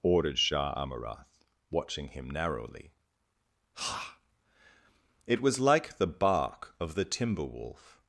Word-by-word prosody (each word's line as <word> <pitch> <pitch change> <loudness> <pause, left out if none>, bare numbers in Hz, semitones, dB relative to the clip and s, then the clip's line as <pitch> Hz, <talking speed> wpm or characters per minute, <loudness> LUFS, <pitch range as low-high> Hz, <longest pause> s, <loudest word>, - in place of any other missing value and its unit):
ordered 90 -1 +4
Shah 70 -1 +4
Amurath, 70 -2 -7 0.4
watching - - -3
him 65 -1 -12
narrowly. 80 +4 -5 0.8
'Ha!' - - -5 1.1
It 120 +1 +2
was 135 -1 +4
like 150 +3 +5
the - - +3
bark 95 -1 +1
of 80 -1 -5
the 100 - +1
timber 115 - -1
wolf. 60 -1 -12
90 Hz, 120 wpm, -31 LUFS, 70-120 Hz, 1.1 s, like